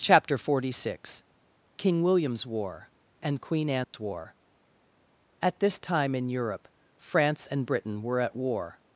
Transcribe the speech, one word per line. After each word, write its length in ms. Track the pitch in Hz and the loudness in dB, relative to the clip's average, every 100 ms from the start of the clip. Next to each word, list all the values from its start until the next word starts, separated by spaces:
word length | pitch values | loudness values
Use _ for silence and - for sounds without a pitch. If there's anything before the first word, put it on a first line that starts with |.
Chapter 360 | - 170 - 135 | 8 6 6 -4
forty 520 | - 135 127 123 110 | 0 0 0 -6 -6
six 300 | 85 - - _ _ _ _ _ - | -8 -14 -20 _ _ _ _ _ -2
King 240 | 196 170 | 0 2
William's 420 | 175 185 143 117 | 4 4 2 -4
War 460 | 131 113 98 80 - _ _ _ | -4 -4 -4 -8 -18 _ _ _
and 180 | 151 139 | -4 -4
Queen 300 | - 160 151 | -2 -2 0
Anne's 300 | 131 127 - | -2 -4 -8
War 340 | 107 87 80 _ _ _ _ _ _ _ _ _ _ _ | -8 -8 -10 _ _ _ _ _ _ _ _ _ _ _
At 160 | 180 - | -4 2
this 180 | 202 - | 0 0
time 380 | - 165 139 | -2 0 0
in 120 | 131 123 | 0 -2
Europe 400 | 127 117 95 - _ _ _ | -2 -2 -4 -10 _ _ _
France 480 | - 170 147 156 - | 0 2 2 0 -4
and 160 | 143 123 | -4 -2
Britain 340 | 127 107 104 | -2 -2 -6
were 180 | 113 123 | -4 -2
at 160 | 120 | -2
war. 460 | 120 127 107 85 - _ | -2 -4 -2 -4 -12 _